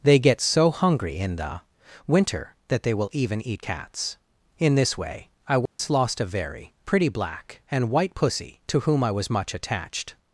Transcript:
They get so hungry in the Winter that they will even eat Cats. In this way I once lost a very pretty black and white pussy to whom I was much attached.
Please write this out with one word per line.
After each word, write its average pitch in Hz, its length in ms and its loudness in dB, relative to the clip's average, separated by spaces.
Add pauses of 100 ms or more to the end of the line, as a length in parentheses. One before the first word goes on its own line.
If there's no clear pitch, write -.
They 143 140 8
get 127 240 4
so 160 300 4
hungry 127 460 0
in 92 180 -2
the 78 260 -8 (460)
Winter 175 480 0 (140)
that 127 140 0
they 117 100 0
will 104 200 -2
even 110 340 -2
eat 107 140 -6
Cats. - 580 -8 (400)
In 147 200 4
this 135 200 2
way - 320 -10 (200)
I 139 80 2
once - 340 -4
lost 131 300 2
a 110 40 0
very 92 480 -6 (120)
pretty 185 240 2
black - 520 -6 (100)
and 123 200 0
white 170 240 0
pussy - 540 -2
to 143 140 2
whom 147 220 2
I 117 80 2
was 101 200 -2
much 101 240 -2
attached. - 600 -6 (180)